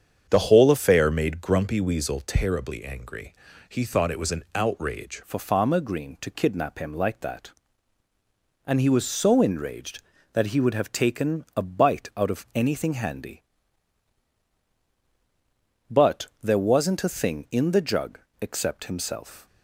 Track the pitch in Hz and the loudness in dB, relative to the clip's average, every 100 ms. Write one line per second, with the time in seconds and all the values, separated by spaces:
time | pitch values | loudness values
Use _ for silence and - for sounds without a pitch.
0 | _ _ _ 98 - 110 135 143 - 90 | _ _ _ 2 8 8 8 4 4 4
1 | 78 80 80 85 - 95 101 110 92 82 | 4 0 -2 -4 0 0 2 -2 -2 -2
2 | 76 67 - - 101 87 67 62 69 65 | -4 -6 -2 0 0 -4 -6 -12 -12 -14
3 | 58 55 - _ - - _ - 120 - | -12 -16 -16 _ -20 -20 _ -6 -2 0
4 | 85 80 82 85 - 101 110 - 76 55 | 0 -2 -4 -6 -6 -2 -2 -2 -6 -8
5 | 71 - - 101 - 98 113 175 131 87 | -14 -16 -10 -10 0 2 4 0 -2 -8
6 | 69 - - - 156 90 78 - 78 76 | -8 -12 -14 -2 -2 0 -6 -8 -10 -2
7 | 98 - 65 62 - _ _ _ _ _ | -2 -2 -10 -10 -18 _ _ _ _ _
8 | _ _ _ _ _ _ - 135 135 127 | _ _ _ _ _ _ -2 0 4 2
9 | - - 196 254 156 82 69 60 - - | 0 0 4 4 4 0 -6 -10 -16 -18
10 | _ _ _ 113 107 135 127 110 104 - | _ _ _ -2 0 2 0 0 -6 0
11 | 123 120 143 160 - - 92 92 139 95 | 0 0 -4 -4 -6 -6 -6 2 2 2
12 | - - 98 95 - 117 127 151 160 135 | -8 -4 -2 -2 -6 -2 0 0 -4 -4
13 | 104 67 67 - _ _ _ _ _ _ | -6 -8 -14 -18 _ _ _ _ _ _
14 | _ _ _ _ _ _ _ _ _ _ | _ _ _ _ _ _ _ _ _ _
15 | _ _ _ _ _ _ _ _ _ 123 | _ _ _ _ _ _ _ _ _ 4
16 | 135 - - _ 107 107 98 135 151 190 | 4 2 -14 _ 0 2 4 2 2 -2
17 | 185 - 95 78 - 120 156 196 160 95 | -4 -2 -4 -4 -4 -2 0 0 0 -4
18 | 65 - _ _ - - 90 - - 92 | -4 -14 _ _ -10 -4 -6 -6 -10 -8
19 | - 55 - - _ _ | -8 -10 -12 -20 _ _